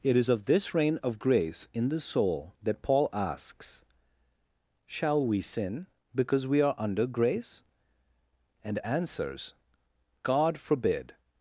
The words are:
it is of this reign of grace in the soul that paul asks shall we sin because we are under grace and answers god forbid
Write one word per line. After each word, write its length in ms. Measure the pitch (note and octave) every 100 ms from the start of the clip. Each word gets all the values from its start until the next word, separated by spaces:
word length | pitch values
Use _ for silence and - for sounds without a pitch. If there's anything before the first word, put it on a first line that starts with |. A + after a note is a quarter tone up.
it 120 | C#3
is 140 | B2 B2
of 160 | A#2
this 280 | G2+ F3+ -
reign 240 | E3 D3+ D#3+
of 160 | B2+ A2
grace 480 | C3 A#2+ D#2+ - -
in 160 | A#2 B2
the 100 | D#3
soul 540 | - C#3+ G2 D2+ D#2+ _
that 180 | G#2+ G#2+
paul 280 | - C#3 D3
asks 720 | G2+ F#2 C#2+ - - - - _ _ _ _ _ _ _ _ _ _
shall 400 | _ - D#3 D3
we 160 | B2+ G#2
sin 460 | - - F#2+ B2 F#3 _ _
because 320 | B2 B2 C#3 C3
we 140 | C#3+
are 140 | C#3+ -
under 280 | G#2+ G2
grace 580 | B2 A#2 A#2 G3+ - - _ _ _ _ _ _ _ _ _ _
and 160 | G#2+ G#2
answers 680 | A2 D3 F3+ - C#2+ C2+ - _ _ _ _ _ _ _
god 340 | - C3+ D#3+ D3+
forbid 580 | - C#3+ G#2+ D2+ B1+ - _ _